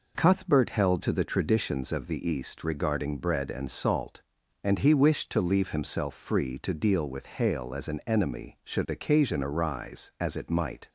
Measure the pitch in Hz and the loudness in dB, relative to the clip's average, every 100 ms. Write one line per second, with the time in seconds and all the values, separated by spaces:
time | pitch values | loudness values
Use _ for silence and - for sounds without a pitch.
0 | _ - 170 185 - 139 120 - 95 90 | _ 2 4 4 4 4 4 2 2 2
1 | 113 85 85 98 78 110 - 69 64 78 | 0 0 0 0 2 0 2 -4 -2 -4
2 | 65 78 85 73 64 - 80 76 76 73 | -4 -4 -2 -2 -4 -6 -4 -2 -2 0
3 | 71 71 87 76 69 58 67 - 120 82 | -2 -2 -2 -2 -2 -6 -6 -2 0 -2
4 | 60 - _ _ _ _ 101 95 135 151 | -4 -14 _ _ _ _ -2 2 4 6
5 | 147 151 - 120 87 98 95 78 71 - | 4 2 -2 0 2 2 0 -2 -2 -4
6 | 73 - - 104 65 65 - 80 107 92 | -4 -6 -2 0 0 -4 -4 0 2 2
7 | 73 65 - - 117 73 62 69 76 76 | 0 -6 -10 -2 0 0 -4 -6 -4 -6
8 | - 113 80 58 57 - - - 85 76 | 0 2 2 -2 -10 -16 -6 -4 -2 -4
9 | - 151 127 78 69 76 82 65 53 - | 2 2 4 0 0 0 0 -2 -8 -12
10 | - _ 85 80 - 85 73 58 - | -16 _ -4 -4 0 0 0 -6 -14